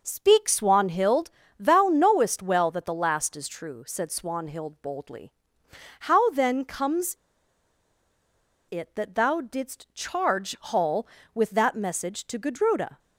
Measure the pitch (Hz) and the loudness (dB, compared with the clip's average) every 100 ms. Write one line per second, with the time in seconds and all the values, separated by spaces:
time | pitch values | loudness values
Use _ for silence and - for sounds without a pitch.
0 | - - - 427 - - 208 196 196 170 | -12 0 6 6 6 0 4 4 4 0
1 | 190 262 339 _ _ _ 208 349 392 302 | 2 2 -2 _ _ _ 4 6 6 4
2 | 370 403 220 - 190 180 170 175 170 170 | 4 4 2 0 0 2 2 -2 -6 -2
3 | 170 156 - 151 143 - 165 120 131 - | 0 0 -4 -6 -12 -12 -12 -12 -10 -8
4 | 165 - 175 170 160 160 156 151 143 143 | -6 -6 -6 -8 -8 -10 -10 -10 -10 -10
5 | - 120 90 _ _ _ _ - - - | -12 -18 -18 _ _ _ _ -20 -20 -14
6 | - 359 466 277 254 262 269 - 277 330 | 2 4 4 2 0 0 -6 -6 -2 -2
7 | 349 - _ _ _ _ _ _ _ _ | -4 -8 _ _ _ _ _ _ _ _
8 | _ _ _ _ _ _ _ 175 - - | _ _ _ _ _ _ _ -12 -10 -8
9 | 208 190 240 330 254 262 262 - - - | -6 0 0 0 -6 -8 -8 -12 -18 -14
10 | - 349 370 190 196 - - 208 160 175 | -8 -2 0 0 -4 -14 -2 0 0 -2
11 | - - - 226 214 202 220 226 196 160 | -6 -20 -12 -2 0 2 0 0 -6 -4
12 | 180 208 - 233 277 247 440 359 160 - | -8 -10 -10 -6 -6 0 0 0 -4 -10
13 | _ | _